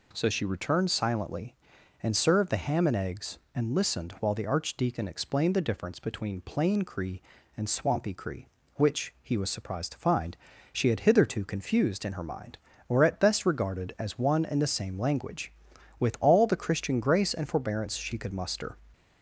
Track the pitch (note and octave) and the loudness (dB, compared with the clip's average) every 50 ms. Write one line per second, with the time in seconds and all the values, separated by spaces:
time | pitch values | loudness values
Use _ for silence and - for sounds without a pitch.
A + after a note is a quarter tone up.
0 | _ _ - - - A2 - - G#2 F#2+ F#2+ F2+ - - D3 F3 F#3+ F3+ - - | _ _ -6 0 0 0 0 0 -2 -2 -2 -4 0 0 2 2 2 0 0 0
1 | A#2+ A#2 A#2+ A2 F#2+ - E2+ F#2 G#2+ A#2+ _ _ _ _ - - - _ _ _ | 0 0 0 0 -2 -4 -6 -8 -8 -10 _ _ _ _ -20 -20 -20 _ _ _
2 | - A2+ G#2+ - - D#3+ F3 G3+ G3 - - F#2+ - - D3 E3 F3 D3+ A#2+ G2+ | -2 -2 0 2 4 4 4 4 4 2 -2 -2 0 0 0 2 2 2 2 0
3 | F#2+ F#2 F2+ G#2+ - - - - _ _ _ C3 A#2 A2+ C3 F3+ G3+ - - F#2 | -2 -2 -4 -6 -10 -12 -14 -14 _ _ _ -4 -2 0 0 0 0 0 -2 -4
4 | E2 E2+ - - - G#2+ G#2 G#2 G2+ G2+ B2+ D#3 D#3 - - - B2 B2 A#2 - | -6 -8 -8 -4 -2 -2 -2 -2 -2 0 0 0 0 -4 -4 -2 -2 -2 0 -4
5 | G#2+ F#2 E2 - - - - C#3 D#3 F3 F#3 G3 D#3+ B2 G2+ - - F2+ F2 - | -6 -6 -6 -8 -6 -2 0 0 2 2 2 2 0 0 -2 -2 -4 -10 -10 -6
6 | - A2+ - - A2 G#2 G2 F#2 - - - C#3+ D#3 F3+ G#3 G#3 F#3 - - - | -8 -8 -6 -4 -4 -4 -4 -6 -8 -6 -4 0 0 2 2 0 -2 -4 -4 -4
7 | F#2 F#2+ F#2 F2+ _ - - - _ _ _ - A2 G#2 - - - C#3+ B2 F#2 | -4 -4 -6 -8 _ -20 -20 -20 _ _ _ -6 -4 -4 -4 -2 0 0 0 0
8 | - G#2 F2+ - - F2 - - - _ _ _ _ _ _ - D3 D3 C#3+ - | -2 -6 -8 -6 -8 -8 -8 -10 -14 _ _ _ _ _ _ 2 2 2 2 0
9 | - - _ _ _ - B2+ G#2 F#2+ - - - - - G2 E2+ E2 - - - | -8 -10 _ _ _ -2 -2 -2 -2 -4 -6 -10 -8 -8 -8 -6 -6 -10 -12 -2
10 | - E3+ F3 G2+ E2 E2+ E2+ _ - - - - - - - - - B2+ A2+ - | 0 2 2 2 0 -4 -10 _ -20 -20 -20 -20 -20 -12 -6 0 2 2 2 4
11 | - G#3 A#3 A#3+ D3+ - - A2 G2 - - G2+ - - - A#3+ G3+ A2+ F#2+ - | 4 6 6 6 4 4 2 -4 -4 -4 -6 -6 -2 0 2 2 2 2 0 -4
12 | - G2+ G#2 G2+ E2+ D#2+ A#1 - - - - _ _ _ - - - _ A#2+ B2+ | -6 -6 -6 -6 -6 -6 -8 -10 -12 -16 -18 _ _ _ -20 -20 -6 _ 4 6
13 | D3 E3 - - - G#3 G#3 - - F#3+ D#3 B2 G#2 F#2+ F#2+ F#2 F#2 F2 - - | 6 4 4 4 4 4 4 4 0 0 0 2 -2 -2 -2 -4 -6 -6 -6 -6
14 | A2 G#2 - - A#2+ C#3 D3+ D#3+ D#3+ - C#3+ C#3+ D3 C#3+ - - G2 F#2+ F#2 F#2 | -6 -6 -2 0 2 2 2 2 0 0 2 0 2 0 0 -4 -4 -4 -4 -2
15 | A2+ C#3 D3 C3 - - - - - - - - - - - - - - - - | 0 0 0 0 -2 -6 -10 -10 -12 -12 -14 -20 -20 -20 -20 -20 -20 -20 -2 0
16 | B2 A#2 - - - C#3 E3 G3+ A3+ A3 - - - - E3 - - - C3+ A#2+ | 0 0 2 4 6 6 8 8 6 4 2 0 2 -2 -2 0 0 0 0 0
17 | A2 C3 D#3+ G3 G3+ - - - D3+ - - D3+ B2+ A2 G#2+ G#2+ G#2+ G#2 - - | 2 4 4 4 2 0 -2 -4 -4 -2 -2 -2 0 0 -2 -2 -4 -4 -6 -8
18 | - - - A2 - G2 G2 F#2+ F2+ - - - - - - - - - - _ | -6 -6 -6 -4 -4 -4 -4 -4 -4 -6 -6 -8 -8 -10 -10 -14 -20 -20 -20 _
19 | _ _ _ _ | _ _ _ _